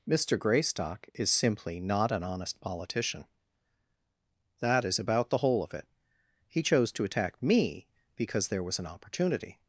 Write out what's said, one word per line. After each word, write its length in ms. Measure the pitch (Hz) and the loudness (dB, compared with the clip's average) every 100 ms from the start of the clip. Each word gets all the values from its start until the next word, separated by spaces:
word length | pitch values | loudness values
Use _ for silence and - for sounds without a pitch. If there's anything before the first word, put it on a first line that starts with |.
"Mister 320 | - 156 - - | 0 0 2 2
Greystock 720 | 107 123 156 - 80 87 - | 4 2 2 -4 -6 -8 -14
is 160 | - 110 | -2 2
simply 500 | - 120 104 - 85 | 4 4 0 -6 -6
not 320 | 92 101 113 | -2 2 2
an 120 | 98 | 0
honest 360 | 90 92 90 - | -4 -6 -8 -8
politician. 680 | 98 87 90 117 113 - - _ _ _ _ _ _ _ _ _ _ _ _ _ | -8 -8 -6 -4 -4 -8 -16 _ _ _ _ _ _ _ _ _ _ _ _ _
That 240 | 120 127 | 0 2
is 140 | 101 92 | 2 -2
about 320 | 107 113 120 | 2 0 2
the 100 | 135 | 2
whole 240 | 135 117 | 2 2
of 120 | - | -2
it. 100 | 76 - _ _ _ _ _ _ | -8 -14 _ _ _ _ _ _
He 140 | 165 | -4
chose 300 | 151 139 120 | 2 4 4
to 100 | - | 0
attack 380 | 101 - 92 _ | -2 0 -4 _
me 460 | 131 233 113 80 _ _ _ - | 2 2 2 -6 _ _ _ -8
because 320 | 113 107 - | -4 -2 -2
there 160 | 98 | -4
was 160 | 90 - | -4 -6
an 60 | 85 | -8
opportunity. 720 | 85 - - 180 123 87 - | -12 -12 -2 -2 -2 -6 -16